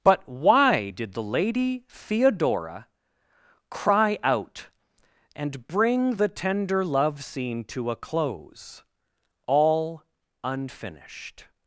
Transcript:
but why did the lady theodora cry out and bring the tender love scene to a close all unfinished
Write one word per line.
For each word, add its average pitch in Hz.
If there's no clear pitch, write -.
but -
why 156
did 101
the 117
lady 226
theodora 135
cry 208
out 120
and 139
bring 240
the 202
tender 190
love 143
scene 120
to 120
a 117
close -
all 160
unfinished 127